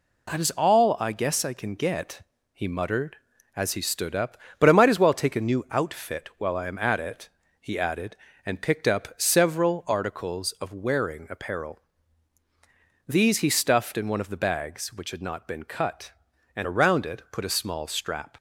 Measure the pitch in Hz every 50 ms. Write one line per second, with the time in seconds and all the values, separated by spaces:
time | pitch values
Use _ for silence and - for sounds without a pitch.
0 | _ _ _ _ _ - 156 156 170 - - - 151 180 214 226 233 220 - -
1 | 117 113 110 104 113 139 156 - - 139 123 - - 104 101 - 147 175 170 82
2 | - - - - - _ _ _ _ _ _ _ 104 92 87 90 90 87 107 120
3 | 143 156 - - _ _ _ _ _ _ _ 98 98 98 - 98 85 - - -
4 | 92 82 87 95 113 - - _ - - - _ 151 156 160 196 233 269 226 170
5 | 190 165 143 - - 135 - 117 110 117 127 127 - _ - 123 156 160 - -
6 | - - 80 78 _ - _ _ 104 95 90 90 90 90 90 98 107 120 113 90
7 | 82 87 - - - _ _ _ _ _ _ _ _ - 101 87 90 85 80 82
8 | 90 107 - _ - - _ _ _ 101 95 92 - - 156 156 - 120 101 98
9 | - - - - - - - 175 175 170 160 165 170 170 175 170 - - 110 101
10 | 98 104 - - - 90 90 92 95 - - _ 101 98 101 98 98 120 139 143
11 | 113 85 78 78 82 - 92 _ - - 101 85 78 76 - _ _ _ _ _
12 | _ _ _ _ _ _ _ _ _ _ _ _ _ _ _ _ _ _ _ _
13 | _ - 135 185 214 226 208 - - 147 - - - - 123 117 - - - 113
14 | 107 107 107 101 101 95 101 87 107 98 87 76 76 78 - - - - - 101
15 | 87 - - 85 92 92 82 82 _ - 87 78 78 - - - 170 104 - _
16 | - - _ _ _ _ _ _ _ _ _ 107 95 87 87 107 151 185 185 147
17 | 92 78 85 - - _ - - 95 92 - - - 95 87 80 78 - - -
18 | - - 82 76 - - _ -